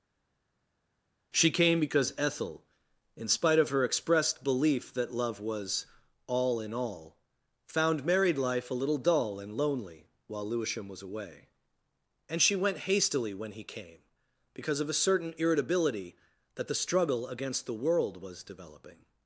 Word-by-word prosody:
She 165 - +7
came 170 0 +5
because 145 -4 +2
Ethel, 145 0 -3 0.5
in 115 - -9
spite 160 +8 +4
of 155 -3 +4
her 135 -1 +2
expressed 155 +4 +2
belief 135 0 +1
that 125 -1 -3
love 120 -4 -3
was 105 -2 -3 0.4
"all 125 -2 0
in 110 +1 -8
all," 100 -11 -6 0.5
found 160 -3 0
married 180 -2 +3
life 125 -2 -1
a - - -3
little 140 +4 -1
dull 125 -11 +1
and 105 +2 -10
lonely 125 - -3 0.2
while 105 -1 -7
Lewisham 110 -3 -4
was 95 -1 -12
away. 95 -7 -11 0.8
And 165 +1 -2
she 205 - +8
went 195 0 -1
hastily 190 - +2
when 105 +1 -9
he 110 0 -12
came, 85 -7 -13 0.5
because 150 -1 -3
of 150 - -4
a 150 - +2
certain 180 -4 +2
irritability 160 - 0 0.4
that - - -6
the - - -2
struggle 145 -9 +1
against 130 +1 -4
the 115 -3 -6
world 160 - 0
was 90 -1 -13
developing. 90 -7 -18
125 Hz, 150 wpm, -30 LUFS, 105-160 Hz, 0.8 s, she